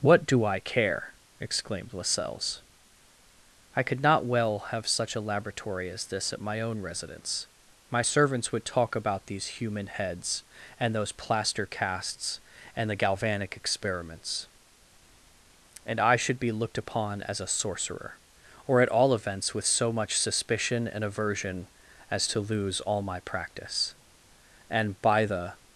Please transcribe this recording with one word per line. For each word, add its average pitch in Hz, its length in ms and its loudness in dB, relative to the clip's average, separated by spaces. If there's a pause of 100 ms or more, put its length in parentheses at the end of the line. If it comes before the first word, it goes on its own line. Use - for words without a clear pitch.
"What 151 240 8
do 123 180 6
I 98 160 0
care?" - 540 0 (260)
exclaimed - 540 -6
Lascelles. - 640 -4 (1160)
"I 135 80 2
could 131 180 -2
not 147 240 6
well 117 460 2
have 113 160 -4
such - 280 -2
a 113 60 -2
laboratory 101 720 -4
as 92 160 -8
this - 260 -4
at - 80 -10
my 104 180 -4
own 113 220 -4
residence, - 640 -6 (460)
my 120 100 2
servants 135 500 4
would 117 140 -2
talk - 320 2
about 104 300 -2
these - 320 -8
human 104 300 -4
heads, 92 540 -4 (360)
and 117 180 0
those 104 160 -2
plaster 107 540 0
casts, - 760 -4 (340)
and 113 160 -2
the 104 60 0
galvanic 101 640 0
experiments, 85 880 -6 (1400)
and 113 140 -2
I 113 160 6
should 127 240 0
be 117 140 0
looked 110 260 -2
upon 104 440 -4
as - 180 -6
a 92 60 -6
sorcerer, - 720 -4 (500)
or 127 120 8
at 123 80 6
all 127 240 6
events 98 400 0
with 107 140 -2
so 117 240 2
much 110 260 -2
suspicion 117 680 0
and 107 160 -4
aversion 104 640 -2 (420)
as - 200 0
to 110 120 0
lose 101 380 0
all 104 240 0
my 92 180 -4
practice. - 760 -6 (720)
And, 104 300 0
by 107 260 6
the 87 320 -2 (180)